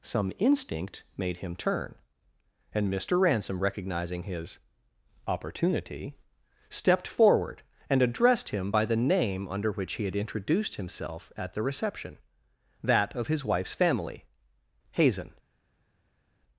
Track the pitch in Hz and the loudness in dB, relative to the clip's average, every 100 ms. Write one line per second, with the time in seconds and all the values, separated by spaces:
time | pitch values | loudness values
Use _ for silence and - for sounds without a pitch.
0 | - 113 95 - 247 285 - 80 95 - | -2 0 0 2 2 2 0 -4 -6 -10
1 | _ - 90 87 90 87 - 160 71 - | _ -4 -4 -2 -6 -4 -4 -2 -6 -12
2 | _ _ _ _ _ _ _ 107 101 95 | _ _ _ _ _ _ _ -2 0 0
3 | - 185 185 117 - 92 95 - 92 85 | 0 2 4 2 0 -2 -2 -2 -4 -4
4 | 87 90 87 87 80 - _ _ _ _ | -4 -6 -4 -6 -6 -12 _ _ _ _
5 | _ _ - 92 - - 180 131 - 71 | _ _ -4 -4 -4 -2 0 0 -4 -8
6 | 104 - _ _ _ _ _ - - 180 | -10 -12 _ _ _ _ _ 0 2 2
7 | - - 220 120 85 - _ _ _ 135 | 0 6 6 6 2 -8 _ _ _ 2
8 | 123 117 240 240 - 98 95 107 110 113 | 2 4 4 4 0 -2 0 2 2 2
9 | 127 185 113 92 95 98 107 101 92 - | 2 2 0 -2 -4 -2 -2 -2 -6 -4
10 | 98 98 104 107 98 185 214 - 90 - | -2 -2 -4 -6 0 -2 -2 -6 -8 -6
11 | 80 82 - - 92 - 120 131 214 - | -6 -8 -12 -8 -6 -4 -2 -2 -2 -6
12 | 92 73 _ _ _ _ _ _ 120 113 | -12 -14 _ _ _ _ _ _ 2 2
13 | 104 127 113 151 113 92 95 - 175 120 | 2 -2 -2 -2 0 0 0 2 2 2
14 | 80 53 - _ _ _ _ _ _ - | -2 -10 -18 _ _ _ _ _ _ 2
15 | 151 98 - - _ _ _ _ _ _ | 4 2 -10 -16 _ _ _ _ _ _
16 | _ _ _ _ _ | _ _ _ _ _